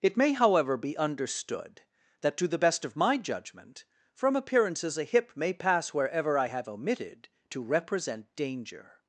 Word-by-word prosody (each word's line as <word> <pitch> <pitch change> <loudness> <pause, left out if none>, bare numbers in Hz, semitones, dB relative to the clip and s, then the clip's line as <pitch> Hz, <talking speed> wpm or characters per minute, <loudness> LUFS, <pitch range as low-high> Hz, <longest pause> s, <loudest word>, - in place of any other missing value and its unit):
It 385 -9 +3
may 280 +3 +5
however 175 - +5
be 140 +4 -6
understood 145 -4 -4 0.4
that 145 - 0
to 180 - +1
the 170 -1 -2
best 170 0 +3
of - - -9
my 265 +3 +4
judgment 435 - -9 0.3
from 270 +1 +2
appearances 205 - +1
a 155 - -1
hip 240 +8 +2
may 165 +5 -1
pass 180 -2 +1
wherever 150 +1 +1
I 130 -2 +2
have 125 -2 -6
omitted 115 - -5 0.2
to 130 - -6
represent 160 - -2
danger. 130 -6 -8
165 Hz, 165 wpm, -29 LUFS, 140-225 Hz, 0.4 s, may